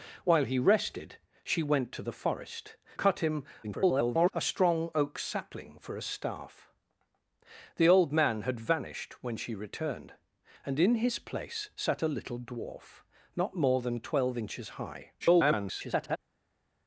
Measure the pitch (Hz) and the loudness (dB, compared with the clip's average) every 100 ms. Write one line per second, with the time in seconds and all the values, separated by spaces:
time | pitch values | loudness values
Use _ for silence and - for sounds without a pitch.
0 | - - - 165 123 127 143 214 - - | -20 -4 2 4 4 4 4 4 2 -8
1 | - - _ _ - - 151 143 123 - | -12 -16 _ _ -4 -2 2 0 0 -6
2 | 110 - 175 110 - - - - _ - | -8 -2 -2 -2 -8 -14 -16 -20 _ 0
3 | 196 - 160 156 131 - 208 - 185 131 | 0 2 -2 -2 -6 -10 -8 0 2 2
4 | 120 120 180 165 - - 180 165 165 156 | 2 2 2 2 -6 0 2 2 0 0
5 | 147 - - 202 - 107 73 76 - 107 | 0 -4 -6 -6 -6 -12 -12 -16 -8 -8
6 | - - 135 82 71 - - _ _ _ | -6 -6 -6 -6 -10 -16 -20 _ _ _
7 | _ _ _ _ - - - - 165 190 | _ _ _ _ -20 -20 -20 2 6 8
8 | 160 151 143 110 104 120 113 160 82 - | 6 2 2 2 -2 -4 0 -2 -2 -10
9 | - - 127 113 - 104 104 - 156 90 | -12 -8 -6 -6 -6 -8 -8 -6 -4 -6
10 | 71 - _ _ _ - - 135 190 233 | -10 -20 _ _ _ -12 -4 2 2 4
11 | 240 - - 113 78 - - - - 139 | 0 -2 -8 -8 -6 -10 -10 -4 -2 0
12 | 160 127 - 123 120 120 90 - - - | 0 -2 -4 -8 -6 -8 -8 -10 -16 -20
13 | _ _ _ - 180 185 139 131 120 120 | _ _ _ -4 -2 2 2 2 0 -4
14 | - 147 127 120 107 - 110 - 101 73 | 0 0 0 0 -4 -6 -10 -8 -8 -8
15 | - _ - 175 139 110 98 - 123 156 | -16 _ 6 6 6 2 -2 -6 -2 -2
16 | - - _ _ _ _ _ _ | -2 -8 _ _ _ _ _ _